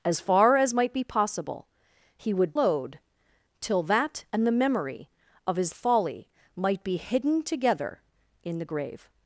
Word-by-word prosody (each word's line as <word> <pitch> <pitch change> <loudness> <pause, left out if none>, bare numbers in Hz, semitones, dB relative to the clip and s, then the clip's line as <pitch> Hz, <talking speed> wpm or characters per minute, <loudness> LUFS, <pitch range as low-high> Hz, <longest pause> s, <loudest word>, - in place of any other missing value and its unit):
As 170 -2 +1
far 200 +9 +6
as 270 -2 +3
might 245 0 +1
be 260 - -2
possible 210 -3 -3 0.5
he 220 - -3
would 185 -1 +1
load 290 -1 0 0.6
till 190 -5 0
that 225 - 0
and 225 +2 +1
the - - +4
memory 235 - 0 0.4
of 185 -1 -1
his 180 -2 -1
folly 230 0 0 0.3
might 195 +1 -1
be 185 -2 -2
hidden 290 - 0
together 265 -7 -1 0.4
in 170 -1 -6
the 165 - -6
grave. 150 -2 -7
215 Hz, 155 wpm, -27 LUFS, 185-250 Hz, 0.6 s, far